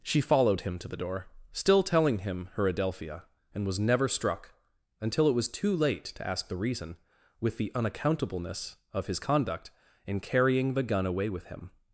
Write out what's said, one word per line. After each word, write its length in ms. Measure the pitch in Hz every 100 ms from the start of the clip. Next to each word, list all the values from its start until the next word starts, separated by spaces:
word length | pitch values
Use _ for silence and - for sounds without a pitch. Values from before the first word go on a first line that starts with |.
She 180 | - 151
followed 400 | - 143 120 95
him 180 | 98 90
to 80 | -
the 100 | 82
door, 300 | 90 95 - - -
still 300 | - - 196
telling 380 | 190 170 156 107
him 300 | 98 90 90
her 140 | - 98
adelphia, 560 | 90 95 92 80 80 - _ _
and 120 | - 98
was 140 | 95
never 280 | 107 123 131
struck, 460 | - 104 85 - _ _ _ _ _
until 280 | 110 - 156
it 60 |
was 140 | 120 120
too 260 | - 208
late 320 | 180 151 87 -
to 200 | - 95
ask 220 | 92 -
the 80 | 90
reason, 400 | 113 123 80 85 _ _ _ _
with 180 | 113 -
the 140 | 107
unaccountableness 1000 | 123 110 - 147 160 110 90 85 - - - _
of 140 | 101 92
his 140 | 90
conduct, 500 | - 147 117 82 - _ _ _ -
in 140 | 98
carrying 540 | - 127 131 131 131
the 80 | 131
gun 240 | 120 101 95
away 220 | 90 107
with 180 | 90 -
him. 240 | 92 90 _ _